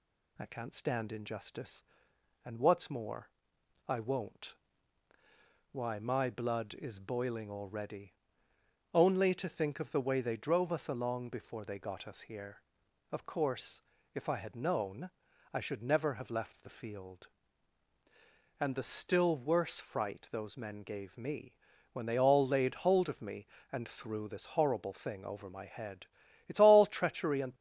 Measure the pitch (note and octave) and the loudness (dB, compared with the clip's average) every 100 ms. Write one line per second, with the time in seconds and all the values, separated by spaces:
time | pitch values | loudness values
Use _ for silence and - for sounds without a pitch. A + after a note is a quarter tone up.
0 | _ _ _ - A2 - A#2 - - A#2+ | _ _ _ -14 -12 -10 -10 -6 -2 -2
1 | G#2+ A2 G#2 G#2+ - - A2 - _ _ | -4 -8 -6 -8 -8 -10 -12 -14 _ _
2 | _ _ _ _ C3 A2+ D3 F3 - C3+ | _ _ _ _ -14 2 4 4 0 -6
3 | A2 A2+ - _ _ _ _ _ - B2 | -6 -8 -12 _ _ _ _ _ -4 -4
4 | A2 C3+ G#2 _ - - _ _ _ _ | -2 -4 -4 _ -16 -16 _ _ _ _
5 | _ _ _ _ _ _ _ C#3 A#2 G#2+ | _ _ _ _ _ _ _ -6 -4 -4
6 | A#2 C3 B2+ G#2+ A#2+ A#2 G#2+ - C3+ G2 | -2 0 0 0 0 0 -4 -8 -8 -8
7 | G2 B2 B2+ A2+ G#2+ G2+ G2+ G#2 G#2 G2+ | -4 -2 -2 -4 -6 -8 -6 -6 -6 -10
8 | G2+ _ _ _ _ _ _ _ _ E3+ | -14 _ _ _ _ _ _ _ _ 6
9 | F3+ F#3 F#3+ F#3 F3+ - D3+ C#3+ D3+ D3+ | 6 6 2 2 -4 -2 -2 -2 -2 0
10 | B2+ C3+ A#2+ A2+ D3 F3 F3 E3 - B2 | 2 0 0 -2 2 2 2 -2 -2 -2
11 | B2 B2 B2 A#2 - A2+ G2+ G2+ G#2 F#2 | -2 -2 -4 -8 -8 -10 -6 -6 -6 -6
12 | - - - G#2+ G2+ - _ _ _ _ | -10 -12 -10 -10 -10 -14 _ _ _ _
13 | _ D#3 - F3 D3 B2 - - _ _ | _ -8 -4 0 0 0 -6 -10 _ _
14 | _ C#3 - A#2+ A2 A#2 D3+ D3+ G2 G2+ | _ -6 -4 -4 -6 -4 0 0 -2 -6
15 | F3+ _ _ _ _ C3+ - A#2+ A#2+ D3+ | -12 _ _ _ _ -6 -4 -6 2 2
16 | D3+ B2 B2+ A2+ G#2 - - - A2+ G2+ | 2 -4 -4 -4 -6 -14 -20 -12 -10 -10
17 | F#2 F2+ - _ _ _ _ _ _ _ | -12 -16 -20 _ _ _ _ _ _ _
18 | _ _ - _ _ _ C#3+ C3 - - | _ _ -20 _ _ _ -2 -2 -2 -4
19 | - F3+ F3 D3 B2+ E3+ E3 - - B2+ | 2 4 4 2 2 2 2 -6 -6 -2
20 | G#2 - - A2+ G#2+ - A2 G#2 G2+ G#2 | -2 -4 -8 -6 -6 -8 -8 -8 -8 -8
21 | F#2+ - B2 C#3+ A#2+ _ _ _ _ C3 | -8 -8 -6 -6 -10 _ _ _ _ -8
22 | A2+ A#2+ C3+ C#3+ C3+ C3+ C3 - F3+ F#3+ | -2 4 6 6 6 2 2 2 4 4
23 | F3+ - G#2 G#2 - - - B2+ A#2 - | 2 -4 -8 -10 -12 -20 -8 -8 -6 -10
24 | A2 G#2+ G#2+ G2+ - - D3+ A2 G2+ - | -6 -4 -4 -8 -4 2 2 2 -4 -6
25 | - G2+ G2 G2+ G2 F#2+ G2 - G#2+ F#2+ | -8 -6 -8 -8 -10 -12 -12 -10 -10 -10
26 | - _ _ - - D#3 G#3+ G#3+ G3+ - | -18 _ _ -20 -10 8 12 12 10 2
27 | F3+ - E3+ C#3 C3 - | -2 0 0 0 -2 -6